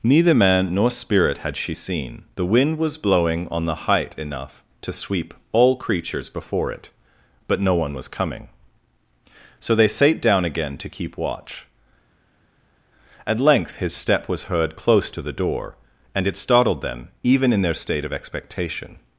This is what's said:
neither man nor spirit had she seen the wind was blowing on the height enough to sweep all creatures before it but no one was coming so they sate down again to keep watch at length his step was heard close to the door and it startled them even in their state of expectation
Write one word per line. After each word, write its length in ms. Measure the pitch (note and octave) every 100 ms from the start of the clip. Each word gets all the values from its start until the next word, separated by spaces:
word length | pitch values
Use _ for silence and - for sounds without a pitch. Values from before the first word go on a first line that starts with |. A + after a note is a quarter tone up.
neither 300 | A2+ D3 E3+
man 420 | C#3 G2 F#2 F#2
nor 160 | F#2 A#2+
spirit 480 | - - G2+ D#2+ C#2
had 200 | D2+ C#2+
she 160 | -
seen 500 | D#2+ - F2 B1 A#1 - -
the 100 | F2+
wind 320 | A#2 D3 D#3
was 200 | D#3+ C#3
blowing 500 | G2+ F2+ E2 E2 E2+
on 160 | D#2+ E2
the 220 | D#2 -
height 240 | G2 C#2+ -
enough 460 | D2+ C#2 C#2+ - _ _
to 100 | -
sweep 420 | - - F#2+ D#2+ - _
all 240 | A2+ B2+ B2+
creatures 540 | - F#2 - C#2+ -
before 400 | E2 - F#2+ C#2+
it 220 | - - _ _ _ _ _ -
but 120 | G2
no 140 | G2
one 200 | F2+ D2+
was 140 | C#2 -
coming 380 | - F#2 A1+ A1 _ _ _ _ _ _ _ _ _ - _
so 160 | -
they 140 | A2 A2
sate 340 | - C#3+ D#3+
down 240 | A#2 G2 F2
again 320 | D#2+ D2 C#2
to 120 | -
keep 280 | - E2 -
watch 500 | D#2 A#1 - - - _ _ _ _ _ _ _ _ _ _ _ _ _ _ -
at 140 | - A2
length 380 | C#3+ B2+ D#2+ -
his 180 | F2+
step 340 | - - G2 -
was 180 | F2 -
heard 280 | F2 D#2+
close 360 | - - A2 -
to 120 | -
the 100 | D2
door 440 | C#2 F2+ C2 G#1 - _ _ _
and 140 | G2 F#2
it 100 | F2+
startled 460 | - B2 A2+ D#2
them 280 | C2+ A#1+ A#1+ _
even 300 | B2 C3 C3
in 100 | G#2
their 120 | F2+
state 300 | D#2+ - D#2
of 80 | C#2+
expectation 840 | C#2+ - D2+ - - E2+ - - - _